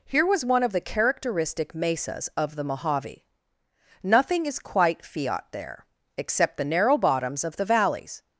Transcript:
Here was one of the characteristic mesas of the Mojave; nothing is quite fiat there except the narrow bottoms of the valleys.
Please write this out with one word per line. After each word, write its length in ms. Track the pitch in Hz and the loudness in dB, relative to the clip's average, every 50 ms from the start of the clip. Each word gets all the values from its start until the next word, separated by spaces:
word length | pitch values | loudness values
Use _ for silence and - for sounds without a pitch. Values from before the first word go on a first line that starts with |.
| _ | _
Here 200 | - - 285 330 | 0 0 2 4
was 180 | 370 403 339 254 | 4 2 0 2
one 200 | 240 254 247 254 | 2 2 2 2
of 80 | 233 | 2
the 100 | 190 180 | 0 -2
characteristic 920 | - - - 214 220 247 269 - - 254 208 170 160 - - - 156 - - | -4 -2 0 2 2 2 0 0 -6 -2 -2 -2 -2 -2 -2 -4 -6 -6 -4
mesas 540 | 160 165 170 165 160 - - - - - - _ | -2 -2 -2 -2 -2 -4 -6 -6 -6 -8 -6 _
of 200 | - 156 147 151 | -2 -2 -2 -4
the 80 | 147 143 | -6 -4
Mojave; 640 | 143 135 127 160 160 147 139 135 117 - - _ _ _ _ _ _ _ _ _ _ _ _ _ _ - _ | -4 -4 -4 -2 -2 -2 -2 -2 -6 -16 -16 _ _ _ _ _ _ _ _ _ _ _ _ _ _ -20 _
nothing 460 | - 185 214 247 302 - 359 339 330 | 0 4 4 4 4 4 -2 0 0
is 100 | 294 254 | -2 -6
quite 480 | - - - - 202 175 170 170 - - | -6 -12 -2 2 4 4 4 2 -2 -12
fiat 460 | - - 160 139 123 95 - - _ | -10 -6 -4 -2 -2 -4 -4 -6 _
there 340 | - 101 85 65 55 - _ _ _ _ _ _ _ | -12 -10 -10 -10 -14 -16 _ _ _ _ _ _ _
except 400 | - 139 - - - 175 - - | -8 -6 -4 0 0 0 0 0
the 80 | - 143 | -4 -2
narrow 320 | 143 156 175 202 240 285 | 0 2 2 4 4 4
bottoms 480 | 262 196 156 135 131 123 127 139 139 - | 4 4 2 2 2 -2 -4 -6 -4 -6
of 120 | 165 156 | -6 -4
the 100 | - 202 | -4 0
valleys. 560 | 190 226 226 208 175 131 - - - - - _ _ _ | 2 2 4 4 2 0 -2 -8 -14 -18 -18 _ _ _